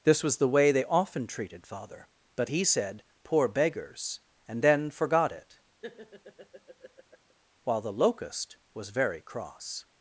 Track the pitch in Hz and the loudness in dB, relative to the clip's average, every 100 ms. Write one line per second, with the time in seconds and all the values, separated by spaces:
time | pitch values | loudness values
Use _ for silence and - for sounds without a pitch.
0 | - 151 156 - 135 139 143 135 123 170 | 4 4 2 0 2 6 4 4 2 0
1 | 196 151 113 - 98 90 - 98 101 - | 0 -6 -8 -8 -10 -10 -14 -14 -14 -18
2 | - _ _ - 120 156 190 - 101 104 | -20 _ _ -4 -2 0 2 0 -2 -8
3 | _ _ - 160 123 113 156 107 73 - | _ _ 0 2 4 2 0 0 -12 -12
4 | - - _ _ - 117 147 147 151 - | -12 -12 _ _ -10 2 4 4 0 -4
5 | 147 160 151 90 _ - _ _ 233 - | 0 2 2 -4 _ -20 _ _ -18 -16
6 | 220 202 165 - 202 190 _ 170 - - | -20 -20 -20 -20 -20 -20 _ -20 -20 -20
7 | _ - _ _ _ _ - 113 107 101 | _ -20 _ _ _ _ -4 -2 -4 2
8 | 196 233 78 - - - _ 110 101 107 | 2 2 -10 -10 -12 -16 _ -14 -6 -2
9 | 123 82 - 120 80 - - - - _ | -2 -2 -10 -12 -12 -14 -14 -14 -16 _